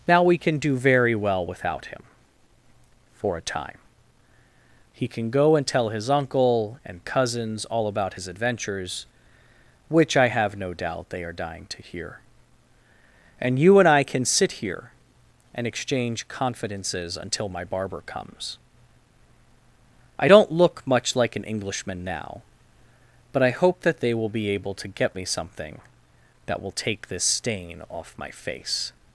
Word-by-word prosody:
Now 175 Hz, 0 st, +7 dB
we 175 Hz, 0 st, +6 dB
can 165 Hz, -2 st, 0 dB
do 140 Hz, -2 st, 0 dB
very 125 Hz, -2 st, +5 dB
well 100 Hz, -4 st, -1 dB
without 90 Hz, +1 st, -6 dB
him, -, -, -14 dB, 1.2 s
for -, -, -2 dB
a -, -, -10 dB
time. -, -, -7 dB, 1.1 s
He 125 Hz, -, -5 dB
can 115 Hz, -1 st, -6 dB
go 145 Hz, +5 st, +5 dB
and 145 Hz, -3 st, 0 dB
tell 120 Hz, -4 st, +1 dB
his 110 Hz, +4 st, -6 dB
uncle 125 Hz, -5 st, +2 dB
and 90 Hz, 0 st, -15 dB
cousins 115 Hz, -4 st, -2 dB
all 115 Hz, -1 st, -2 dB
about 100 Hz, -2 st, -3 dB
his 95 Hz, 0 st, -10 dB
adventures, 100 Hz, -2 st, -4 dB, 0.8 s
which, 160 Hz, -1 st, +4 dB
I 130 Hz, -2 st, +7 dB
have 105 Hz, -4 st, 0 dB
no 95 Hz, -3 st, -7 dB
doubt, 85 Hz, -, -7 dB
they 90 Hz, -, -8 dB
are 85 Hz, -, -9 dB
dying 85 Hz, -, -10 dB
to -, -, -10 dB
hear; -, -, -13 dB, 1.2 s
and 125 Hz, +1 st, 0 dB
you 195 Hz, +6 st, +9 dB
and 185 Hz, -, +8 dB
I 145 Hz, -2 st, +7 dB
can 130 Hz, 0 st, -3 dB
sit 190 Hz, -, +4 dB
here, -, -, -8 dB, 0.6 s
and 120 Hz, -1 st, -6 dB
exchange 120 Hz, 0 st, -3 dB
confidences 100 Hz, -8 st, -5 dB
until 100 Hz, +2 st, -3 dB
my 90 Hz, -2 st, -9 dB
barber 95 Hz, +1 st, -7 dB
comes. -, -, -10 dB, 1.6 s
I -, -, +4 dB
don't 205 Hz, -3 st, +10 dB
look 175 Hz, +1 st, +3 dB
much 125 Hz, -1 st, +1 dB
like 120 Hz, -2 st, +1 dB
an 105 Hz, -, -6 dB
Englishman 100 Hz, -3 st, -7 dB
now, 95 Hz, -, -9 dB, 0.9 s
but 135 Hz, -, 0 dB
I 125 Hz, -, +6 dB
hope 180 Hz, +7 st, +2 dB
that 170 Hz, -2 st, +1 dB
they 120 Hz, -1 st, +1 dB
will 110 Hz, -1 st, -2 dB
be 105 Hz, -1 st, -4 dB
able 100 Hz, 0 st, -4 dB
to 105 Hz, -, -10 dB
get 95 Hz, -, -2 dB
me 95 Hz, -, -8 dB
something -, -, -6 dB, 0.7 s
that -, -, -4 dB
will -, -, -9 dB
take -, -, -4 dB
this -, -, -4 dB
stain 85 Hz, -, 0 dB
off -, -, -12 dB
my -, -, -10 dB
face." -, -, -5 dB
115 Hz, 155 wpm, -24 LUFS, 100-135 Hz, 1.6 s, don't